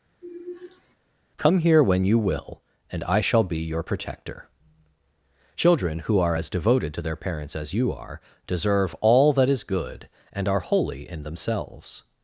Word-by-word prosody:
Come 165 +5 +3
here 160 -2 +6
when 95 -5 +2
you 105 +4 +4
will, 100 -7 -3 0.3
and - - -6
I 100 +5 +2
shall 115 +1 +3
be 85 -4 -5
your 80 0 -4
protector. - - -8 1.1
Children 90 - +2
who 100 +4 +1
are 85 -2 +1
as 80 - -2
devoted 100 - +1
to 85 - -6
their 80 -1 -4
parents 75 -6 -6
as 75 +2 -6
you 120 +3 +1
are - - -12 0.3
deserve 95 -2 0
all 130 +7 +6
that 135 0 +3
is 135 -6 +2
good, 95 -10 -6 0.2
and 100 0 -4
are 100 0 +1
holy 70 -5 -2
in 80 -4 -10
themselves. 90 +8 -5
95 Hz, 155 wpm, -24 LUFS, 80-115 Hz, 1.1 s, here